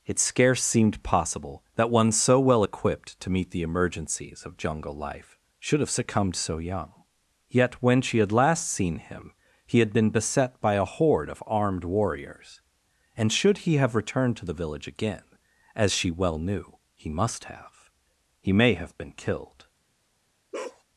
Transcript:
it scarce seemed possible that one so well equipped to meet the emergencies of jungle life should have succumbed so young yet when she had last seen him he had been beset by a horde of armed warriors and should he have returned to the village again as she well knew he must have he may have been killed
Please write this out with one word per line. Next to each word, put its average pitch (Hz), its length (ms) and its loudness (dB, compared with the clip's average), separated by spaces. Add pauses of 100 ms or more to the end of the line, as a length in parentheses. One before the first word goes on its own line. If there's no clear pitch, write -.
it - 120 -4
scarce 127 460 2
seemed 110 400 2
possible 76 600 -2 (120)
that 117 160 2
one 113 200 4
so 127 280 4
well 127 240 4
equipped - 600 -2
to - 80 -8
meet 92 220 -2
the 87 120 -4
emergencies 82 840 -4
of 87 120 -16
jungle 78 380 -6
life - 440 -12 (200)
should 151 220 0
have 120 100 -2
succumbed 101 460 -2
so 80 220 -6
young 85 340 -8 (560)
yet 123 340 0
when 123 180 4
she 117 180 0
had 101 120 2
last 143 380 2
seen 87 300 -2
him - 340 -16 (340)
he 120 140 4
had 110 120 2
been 107 180 4
beset 127 500 -2
by 104 140 2
a 98 100 2
horde 92 440 0
of - 160 -14
armed 101 380 -2
warriors 85 800 -4 (560)
and 110 160 0
should - 340 2
he 165 80 2
have 135 220 2
returned 127 400 0
to - 80 -14
the 85 140 -6
village 76 280 -8
again 98 380 -6 (500)
as 104 180 2
she - 180 -2
well 85 280 -2
knew 90 400 -6 (160)
he - 140 -12
must 90 360 -4
have - 460 -20 (500)
he 95 120 0
may 110 220 6
have 80 220 -10
been 71 140 -12
killed - 540 -8 (1300)